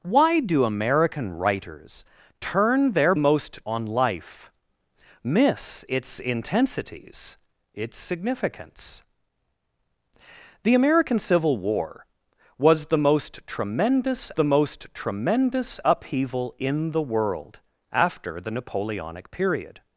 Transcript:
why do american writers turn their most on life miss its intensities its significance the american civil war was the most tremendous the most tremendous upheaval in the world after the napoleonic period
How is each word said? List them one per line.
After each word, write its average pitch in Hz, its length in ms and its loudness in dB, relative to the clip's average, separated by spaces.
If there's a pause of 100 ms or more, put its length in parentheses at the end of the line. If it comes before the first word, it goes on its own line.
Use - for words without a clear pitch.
why 311 360 4
do 170 240 4
american 117 680 2
writers 87 680 -2 (360)
turn 247 540 2
their 170 240 4
most 147 500 0
on 113 180 -2
life 110 640 -4 (720)
miss 170 680 0
its - 320 -6
intensities - 1160 -4 (360)
its 110 240 -8
significance - 1040 -6 (1600)
the 233 120 6
american 277 440 4
civil 160 380 2
war 92 500 -2 (500)
was 151 280 4
the 160 120 0
most 147 500 0
tremendous 165 840 -2
the 160 120 0
most 147 500 2
tremendous 233 920 -2
upheaval 131 720 -4
in 151 320 -4
the 160 100 -2
world 107 600 -4 (320)
after 90 480 -2
the 107 100 -8
napoleonic 98 800 -6
period 165 500 -4 (160)